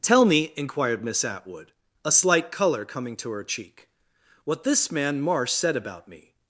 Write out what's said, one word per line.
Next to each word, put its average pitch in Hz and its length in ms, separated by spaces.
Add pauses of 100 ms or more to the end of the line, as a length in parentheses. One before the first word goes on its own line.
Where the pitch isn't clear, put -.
"Tell 247 240
me," 156 300
inquired 127 480
Miss 113 200
Atwood, 92 480 (340)
a - 60
slight 170 400
color 147 340
coming 123 320
to 120 140
her 104 120
cheek, - 460 (540)
"what 156 200
this - 280
man 143 300
Marsh 147 300
said 160 260
about 101 320
me." 82 280 (140)